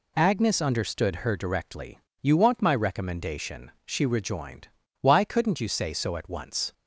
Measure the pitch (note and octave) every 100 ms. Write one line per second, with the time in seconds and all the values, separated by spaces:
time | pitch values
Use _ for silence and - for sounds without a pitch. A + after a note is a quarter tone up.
0 | _ - E3+ G3 A3 - D3 A#2 G#2 -
1 | G#2 E2+ A#2+ G2 F#2 F2+ - - B2 -
2 | _ _ C#3 D#3 A3+ B3 F#3 B2+ G#2 -
3 | F#2 E2+ E2+ D2+ - - - _ - -
4 | C#3 A#2+ G2 F2+ C#2+ - - _ _ _
5 | C3+ D#3 G#3 A#3 A3+ D#3+ G#2+ - E2+ D#2
6 | G2+ E2+ - E2 - - - _